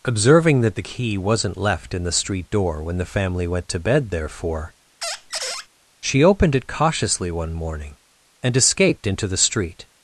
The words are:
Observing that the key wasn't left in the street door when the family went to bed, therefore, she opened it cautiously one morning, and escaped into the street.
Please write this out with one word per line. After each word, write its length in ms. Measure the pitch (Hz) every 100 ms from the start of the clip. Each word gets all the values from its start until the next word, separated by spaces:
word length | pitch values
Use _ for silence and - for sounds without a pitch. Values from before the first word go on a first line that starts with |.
Observing 560 | - 110 110 165 165 135
that 120 | 113
the 60 | 98
key 380 | - - 120 101
wasn't 400 | 92 113 101 92
left 360 | 101 90 -
in 100 | 92
the 80 | 87
street 380 | - - 98 85
door 320 | 107 92 78
when 140 | 80 90
the 80 | 90
family 420 | 101 95 90 87
went 200 | 87 -
to 120 | 90
bed, 320 | 95 147 117
therefore, 640 | 87 78 - 85 80 82 _ _ _ 679 - _ - 508 - - _ _ _
she 220 | - 135
opened 320 | 165 202 185
it 120 | 131 -
cautiously 640 | - 156 - 107 - 92
one 220 | 85 82
morning, 420 | 82 80 78 73 73 _ _ _ _
and 140 | 127 123
escaped 500 | - - 190 - 101
into 200 | 95 101
the 100 | 92
street. 500 | - 117 85 - - _